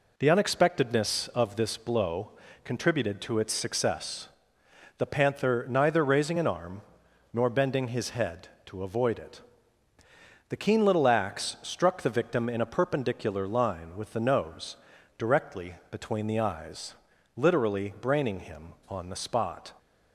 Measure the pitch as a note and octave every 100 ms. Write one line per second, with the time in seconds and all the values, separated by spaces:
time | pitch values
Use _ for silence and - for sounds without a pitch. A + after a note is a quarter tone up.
0 | _ _ C#3 F3+ G3+ - F3 - B2 A2+
1 | G#2 - - B2 A2+ G2+ A2 - - A#2
2 | F2+ E2+ G#2+ - - - - B2 E3+ D#3
3 | G#2 G2+ - A2+ G#2+ - A#2 - A2+ D#2
4 | - - - _ _ _ _ - - _
5 | B2 D3 C#3+ C#3 C3 A#2+ C3 B2 D3+ D#3+
6 | C3+ C#3 D3 E3+ C#3+ E2+ E2+ G#2 - -
7 | _ _ _ A#2 B2 A#2 C3+ C3 B2+ B2
8 | G#2 B2 G2 E2+ - - - F#2+ F#2+ A2
9 | B2 G#2 - - - _ _ _ _ _
10 | _ - - - _ A#2+ G3 A3 G3+ F3
11 | C3 A#2 G2 - - - - - F3+ F#3
12 | C3+ A#2 - B2 A#2 A#2 A2+ - F3+ -
13 | B2+ B2 A2 G2 F#2+ A#2 A#2 E2+ E2 F#2
14 | G#2+ - A#2 C3 D#2+ D#2 - - - -
15 | _ - A#2 C#3 - G2 F2 E2+ - A2
16 | - A2 G#2+ A2 A2 D#2+ E2 - - -
17 | _ _ _ - D3+ F3 A2 G2+ G2+ G2
18 | A#2+ D3 C3 F#2 E2 D#2 E2 - _ G2
19 | F2+ F#2+ - B2 F#2+ D#2+ - - _ _
20 | _